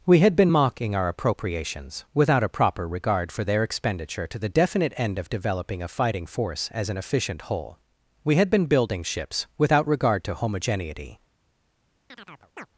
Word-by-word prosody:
We 180 -2 +8
had 205 +1 +6
been 185 -1 +6
mocking 125 -9 +2
our 95 -2 0
appropriations 80 -5 -4
without 145 -4 +4
a 105 - 0
proper 85 - 0
regard 90 0 -2
for 110 - -3
their 105 +2 +1
expenditure 90 -8 -4
to 85 - -10
the 110 - -3
definite 170 - +2
end 105 -6 -2
of 85 - -8
developing 95 -4 -4
a 85 - -7
fighting 100 -4 -2
force - - -4
as 110 -2 -4
an 105 - -3
efficient 95 - -3
whole; - - -6 0.5
we 150 0 +3
had 195 +3 +5
been 200 -4 +4
building 120 - +1
ships - - -3
without 150 0 +4
regard 125 -9 +2
to - - -5
homogeneity. 95 -7 -4
110 Hz, 165 wpm, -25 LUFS, 90-150 Hz, 0.5 s, We